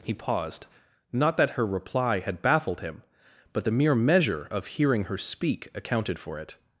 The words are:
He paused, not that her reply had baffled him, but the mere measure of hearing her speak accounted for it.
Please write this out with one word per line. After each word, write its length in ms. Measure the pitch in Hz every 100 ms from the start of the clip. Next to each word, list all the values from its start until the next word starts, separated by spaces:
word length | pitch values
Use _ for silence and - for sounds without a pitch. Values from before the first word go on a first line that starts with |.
He 100 | -
paused, 540 | 110 - 104 82 - - _ _ _ _
not 260 | 120 151 160
that 140 | 139
her 140 | -
reply 540 | 110 95 - 131 123 101
had 220 | 95 90
baffled 400 | 123 156 - 90
him, 220 | 85 76 _ _ _ _ _
but 120 | 110
the 60 | 107
mere 240 | 117 151
measure 520 | 123 123 185 135 78 76
of 180 | 101 -
hearing 380 | - 147 117
her 120 | 92 95
speak 520 | - - 170 110 -
accounted 420 | 104 - 117 107 85
for 220 | - 78
it. 180 | 78 - _ _